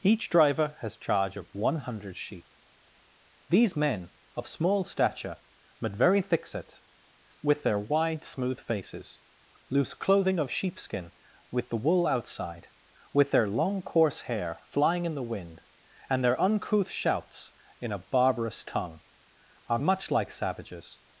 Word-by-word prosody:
Each 215 Hz, +3 st, +4 dB
driver 150 Hz, -2 st, +4 dB
has 110 Hz, -, -6 dB
charge 95 Hz, -1 st, 0 dB
of 95 Hz, -, -8 dB
one 110 Hz, +11 st, 0 dB
hundred 105 Hz, -8 st, -8 dB
sheep. 90 Hz, -4 st, -9 dB, 1.0 s
These 205 Hz, +3 st, +5 dB
men, 130 Hz, -, 0 dB, 0.3 s
of -, -, -5 dB
small 190 Hz, +4 st, +2 dB
stature -, -, -1 dB, 0.4 s
but 100 Hz, -, -3 dB
very 180 Hz, -, +5 dB
thickset, 175 Hz, -4 st, -2 dB, 0.6 s
with 150 Hz, 0 st, +2 dB
their 105 Hz, -, +2 dB
wide 155 Hz, +8 st, 0 dB
smooth 130 Hz, -1 st, -2 dB
faces, 105 Hz, -5 st, -4 dB, 0.5 s
loose 140 Hz, 0 st, +1 dB
clothing 190 Hz, -2 st, +3 dB
of 145 Hz, -5 st, -1 dB
sheepskin 100 Hz, -, -3 dB, 0.4 s
with 125 Hz, 0 st, -2 dB
the 115 Hz, -, -1 dB
wool 170 Hz, +9 st, +3 dB
outside, 85 Hz, -9 st, -2 dB, 0.4 s
with 140 Hz, 0 st, +5 dB
their 110 Hz, -, +5 dB
long 185 Hz, -, 0 dB
coarse 160 Hz, -4 st, +3 dB
hair 90 Hz, -9 st, -4 dB
flying 170 Hz, +5 st, +2 dB
in 165 Hz, -2 st, -2 dB
the 125 Hz, -4 st, -5 dB
wind, 85 Hz, -8 st, -7 dB, 0.5 s
and 130 Hz, -1 st, +1 dB
their 125 Hz, 0 st, +3 dB
uncouth 210 Hz, 0 st, +2 dB
shouts -, -, -2 dB, 0.3 s
in 120 Hz, -3 st, -5 dB
a 100 Hz, -, -2 dB
barbarous 120 Hz, +2 st, +2 dB
tongue, 80 Hz, -3 st, -5 dB, 0.7 s
are 115 Hz, 0 st, +1 dB
much 190 Hz, +5 st, +1 dB
like -, -, +1 dB
savages. -, -, -4 dB
135 Hz, 140 wpm, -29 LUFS, 105-170 Hz, 1.0 s, These